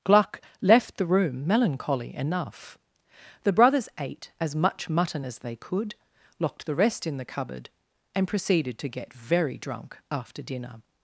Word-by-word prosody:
Gluck 205 +1 +6 0.2
left 225 +5 +6
the 190 - +1
room 170 -7 +2
melancholy 150 - +1
enough. 170 +7 -5 0.7
The 200 -4 +3
brothers 245 +4 +6
ate 140 -2 -8
as 160 -3 -2
much 175 +4 0
mutton 160 -3 0
as 125 -2 -8
they 120 -1 -7
could, 205 - -4 0.4
locked 155 -5 -3
the 150 -3 -2
rest 215 0 +2
in 150 -4 -3
the 130 - -7
cupboard, 65 - -8 0.5
and 190 -1 +2
proceeded 170 - +1
to 140 - -5
get 125 0 -10
very 135 +4 0
drunk - - -9
after - - -6
dinner. 120 -3 -9
160 Hz, 160 wpm, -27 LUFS, 130-195 Hz, 0.7 s, Gluck